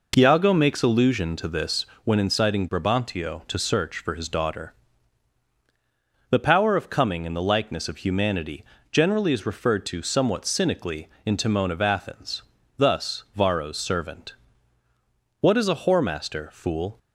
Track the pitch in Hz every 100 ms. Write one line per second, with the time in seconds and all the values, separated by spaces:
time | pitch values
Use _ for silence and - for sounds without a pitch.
0 | _ - 127 165 196 180 147 - 127 113
1 | 127 113 82 82 87 80 78 - - -
2 | - 104 98 - 107 101 92 90 82 123
3 | 120 92 80 80 - 95 - 107 80 -
4 | - 78 82 82 80 78 80 _ _ _
5 | _ _ _ _ _ _ _ _ _ _
6 | _ _ _ 123 - 175 214 190 - -
7 | 120 85 82 82 95 107 107 80 - 82
8 | 95 92 104 95 78 73 - - _ -
9 | 170 214 196 123 110 - 123 104 - 87
10 | - 135 127 90 - - 180 101 90 78
11 | - _ - 101 113 101 95 85 104 98
12 | - - - - _ _ _ - 135 82
13 | - - - 104 95 85 76 78 - 90
14 | 80 - - - _ _ _ _ _ _
15 | _ _ _ _ 170 220 202 170 - 185
16 | 113 76 - 78 76 - 90 80 92 -
17 | _